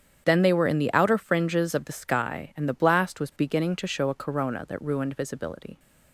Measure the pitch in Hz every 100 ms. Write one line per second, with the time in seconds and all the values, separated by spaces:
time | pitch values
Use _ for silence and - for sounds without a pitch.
0 | _ _ - 170 185 175 160 151 143 147
1 | 196 226 - 170 170 170 170 151 - -
2 | - 123 117 - - - 147 123 165 175
3 | 185 - 147 - 143 156 170 180 190 -
4 | 135 135 - 143 131 113 - - 147 139
5 | 135 135 135 123 80 - - - _ _
6 | _